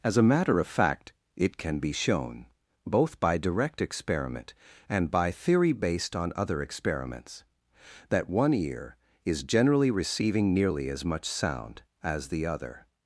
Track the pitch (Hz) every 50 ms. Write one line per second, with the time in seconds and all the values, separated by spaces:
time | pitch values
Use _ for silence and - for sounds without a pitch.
0 | - 113 95 117 113 113 135 160 185 - - 87 78 - - - 101 78 69 -
1 | _ - _ _ _ _ _ - 90 - - - - 82 76 73 76 76 73 -
2 | - - 104 78 64 60 58 58 60 - _ _ _ _ _ _ _ - - 113
3 | 156 160 - _ - 85 85 85 76 92 85 104 135 156 - - 90 - - -
4 | - - 90 76 67 64 62 60 57 - - _ - - - - - - 107 98
5 | 87 78 90 90 87 87 98 - - - 175 180 175 170 139 104 - 87 85 90
6 | - - - - 87 87 - - 101 90 87 73 71 - - - - 107 78 67
7 | 65 62 62 60 - - - - _ _ _ _ _ _ _ _ - - - -
8 | - _ - 92 - - 87 107 135 151 151 107 82 69 64 60 65 64 - _
9 | _ _ _ _ _ 92 82 71 69 67 - 110 123 143 143 139 139 131 110 92
10 | 82 - - - 107 110 98 110 104 98 90 95 98 95 80 71 67 67 69 67
11 | 73 85 80 80 - - - - - 87 69 60 55 57 57 - - _ _ _
12 | - 82 78 76 67 - 85 78 80 82 80 69 69 62 62 - - _ _ _
13 | _